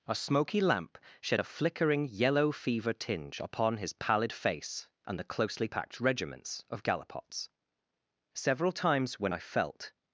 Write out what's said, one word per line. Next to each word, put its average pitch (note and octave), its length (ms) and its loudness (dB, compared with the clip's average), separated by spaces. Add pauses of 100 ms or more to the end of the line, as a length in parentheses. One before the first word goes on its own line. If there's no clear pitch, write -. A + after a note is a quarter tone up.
A A2+ 80 0
smoky D3 460 2
lamp A#2+ 360 2 (240)
shed A2 200 2
a G2+ 40 2
flickering, D3+ 640 2
yellow C#3 440 4
fever A2+ 400 0
tinge D2+ 480 -4
upon A2+ 380 0
his F#2 120 -4
pallid A2+ 400 2
face - 560 -4 (180)
and F#2 140 -6
the - 60 -6
closely - 420 -2
packed - 340 -6
regiments A2 720 -2
of G#2+ 140 -8
gallipots. - 680 -4 (880)
Several C#3+ 380 0
times C3+ 460 2
when G2 140 0
I F2 80 -2
felt - 540 -4 (200)